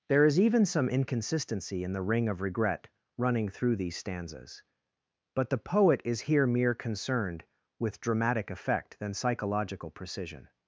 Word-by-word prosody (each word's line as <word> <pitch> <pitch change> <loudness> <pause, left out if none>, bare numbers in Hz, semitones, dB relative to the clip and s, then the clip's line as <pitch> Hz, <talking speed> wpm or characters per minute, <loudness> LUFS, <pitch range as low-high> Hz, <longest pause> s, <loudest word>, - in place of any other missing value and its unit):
There 145 +1 +7
is 150 +3 +5
even 225 +1 +6
some 155 -8 +1
inconsistency 115 - -2
in 90 +1 -4
the 95 - -3
ring 110 +4 +1
of 95 -3 -3
regret 100 -2 -1 0.3
running 120 -4 +1
through 120 +4 0
these 90 -4 -4
stanzas. 85 -9 -9 0.7
But 130 -2 0
the 135 - +1
poet 190 - +4
is 120 -1 -2
here 145 -3 +4
mere 120 0 +3
concerned 105 -6 -3 0.3
with 110 -3 -3
dramatic 115 -1 0
effect - - -3
than 105 -1 -5
psychological 105 -6 -2
precision. 85 -4 -9
115 Hz, 150 wpm, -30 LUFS, 95-125 Hz, 0.7 s, There